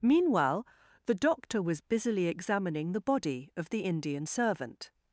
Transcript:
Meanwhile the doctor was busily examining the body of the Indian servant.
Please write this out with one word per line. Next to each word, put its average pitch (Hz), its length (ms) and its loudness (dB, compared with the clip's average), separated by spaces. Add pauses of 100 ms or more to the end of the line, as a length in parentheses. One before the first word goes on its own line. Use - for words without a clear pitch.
Meanwhile 233 640 4 (400)
the 233 100 2
doctor 277 460 0
was 165 200 -2
busily 220 460 0
examining 175 640 -2
the 202 100 -4
body 147 540 -2
of 170 140 -8
the 220 120 -4
Indian 151 440 -2
servant. 165 680 -4 (220)